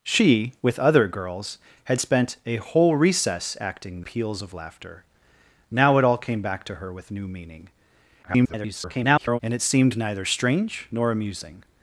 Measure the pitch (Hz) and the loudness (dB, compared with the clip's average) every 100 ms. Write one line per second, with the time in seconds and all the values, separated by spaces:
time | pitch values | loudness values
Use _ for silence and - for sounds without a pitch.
0 | - - 202 113 120 _ 123 113 135 156 | -2 4 6 6 2 _ -2 2 4 4
1 | 101 101 92 90 104 - _ _ - 127 | 2 -2 -8 -8 -10 -14 _ _ -4 -4
2 | - 131 123 - - 117 - 160 170 147 | 2 0 0 -6 -8 -8 -2 2 4 4
3 | 175 180 - 87 - - 101 - 98 87 | 2 2 -2 -4 -8 -8 -8 -8 -12 -12
4 | 87 117 110 101 98 90 80 _ 90 87 | -8 -6 -6 -6 -10 -12 -14 _ -20 -20
5 | _ _ _ _ _ _ _ 117 143 139 | _ _ _ _ _ _ _ 2 4 6
6 | 131 120 - 113 101 95 - 95 95 92 | 4 2 -2 -4 -4 -8 -10 -12 -12 -12
7 | - 101 98 92 82 80 90 _ _ _ | -10 -10 -8 -10 -14 -18 -20 _ _ _
8 | _ _ - 127 123 110 107 95 92 127 | _ _ -2 2 2 0 -8 -8 -8 0
9 | 123 147 - 120 113 120 - 135 131 110 | 4 4 4 -2 -2 -2 2 4 4 2
10 | 107 101 92 - 127 156 220 - - 113 | -4 -4 -4 0 0 2 -2 -8 -8 -2
11 | 117 110 104 90 85 87 _ _ | 0 0 -4 -8 -14 -18 _ _